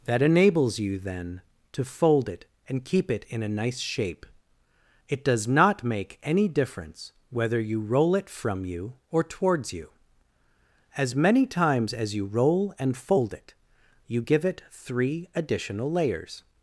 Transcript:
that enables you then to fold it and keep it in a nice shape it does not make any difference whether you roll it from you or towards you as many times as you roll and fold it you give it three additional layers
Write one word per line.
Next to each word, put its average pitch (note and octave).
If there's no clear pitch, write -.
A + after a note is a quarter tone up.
that B2
enables E3
you G2
then F#2
to C3
fold D3
it F2+
and C3
keep F#3
it G#2+
in A2+
a G#2+
nice A2
shape -
it C3+
does A#2
not E3
make A2
any F#3
difference B2+
whether A#2
you A2
roll C#3
it F#3+
from F#2+
you F2+
or D#3+
towards F3
you D#2+
as C3
many G#3
times C#3
as G#2+
you G2+
roll D#3
and C3
fold C3
it -
you A#2
give D3
it F#3
three C3
additional A#2+
layers A#2+